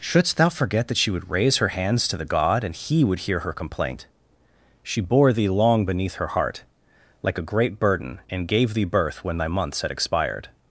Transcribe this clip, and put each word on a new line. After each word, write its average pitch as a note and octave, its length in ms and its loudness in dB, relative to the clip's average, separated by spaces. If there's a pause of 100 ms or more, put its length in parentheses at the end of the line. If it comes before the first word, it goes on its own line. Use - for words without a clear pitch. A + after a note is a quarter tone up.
"Shouldst - 340 2
thou E3 120 4
forget A2+ 380 -2
that A#2+ 100 -2
she - 140 0
would F2 180 -4
raise G2+ 280 2
her G#2 100 2
hands G2 400 0
to - 100 -4
the D#2+ 80 -6
god, E2+ 380 2
and F2 120 -6
he D#3 280 0
would F#2 160 2
hear F2+ 220 -2
her E2 120 -6
complaint. C#2 540 -6 (720)
She - 180 -4
bore B2 320 6
thee G#2+ 160 2
long G#2+ 380 4
beneath F#2 300 -2
her E2 120 -4
heart, - 360 -2 (580)
like F#2+ 160 -2
a F2 60 -4
great G#2+ 340 0
burden, F2+ 500 0
and F#2 200 -4
gave A2 260 2
thee A2 100 0
birth F2 400 -2
when E2+ 140 -2
thy E2 100 -2
months E2+ 340 -4
had C#2+ 100 -4
expired. C2+ 580 -4 (200)